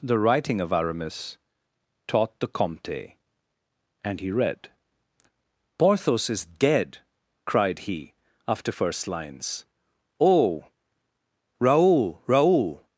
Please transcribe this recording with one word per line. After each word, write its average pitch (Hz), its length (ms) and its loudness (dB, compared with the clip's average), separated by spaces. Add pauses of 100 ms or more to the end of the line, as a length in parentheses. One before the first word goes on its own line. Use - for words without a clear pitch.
"The 120 140 2
writing 117 420 2
of 87 120 -2
Aramis," 82 680 -4 (680)
taught 110 320 0
the 117 80 -2
comte; 80 680 -6 (880)
and 101 160 -6
he 92 120 -6
read. 107 380 -2 (1080)
"Porthos 165 520 2
is 110 160 -6
dead!" 135 540 0 (460)
cried 98 340 0
he, 80 360 -10 (320)
after 117 240 -2
first 92 400 -4
lines. 76 560 -10 (560)
"Oh! 135 440 2 (920)
Raoul, 139 680 2
Raoul! 131 580 2 (140)